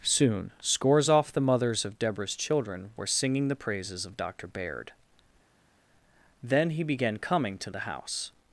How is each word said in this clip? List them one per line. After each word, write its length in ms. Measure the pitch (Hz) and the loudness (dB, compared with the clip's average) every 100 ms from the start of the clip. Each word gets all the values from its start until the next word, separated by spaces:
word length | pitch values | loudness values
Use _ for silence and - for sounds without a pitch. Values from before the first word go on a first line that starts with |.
Soon 480 | - - 135 101 95 - | 0 4 4 4 -6 -8
scores 480 | - - 131 147 143 | -4 2 4 4 6
off 220 | 151 147 | 4 4
the 80 | 147 | 0
mothers 460 | 131 127 120 110 | 2 4 2 0
of 140 | 101 110 | -4 -2
Deborah's 360 | 113 101 98 | -2 -2 -6
children 540 | - - 151 107 92 98 - | -6 0 0 0 -8 -10 -8
were 80 | |
singing 420 | 98 - 131 135 139 | -2 0 2 2 0
the 80 | |
praises 480 | 139 - 101 92 90 | -2 -4 -4 -6 -8
of 140 | 92 - | -10 -6
Doctor 300 | 90 - 92 | -8 -8 -12
Baird. 440 | 98 87 64 - - _ _ _ _ _ _ _ _ _ _ _ _ _ _ | -8 -6 -8 -12 -18 _ _ _ _ _ _ _ _ _ _ _ _ _ _
Then 280 | 120 135 165 | 2 2 4
he 120 | 156 | 0
began 340 | 156 131 120 107 | -2 0 0 -2
coming 400 | - 170 110 95 | 0 0 0 -4
to 120 | - | -8
the 80 | 98 | -8
house. 520 | - 69 - - - _ _ | -8 -8 -8 -10 -10 _ _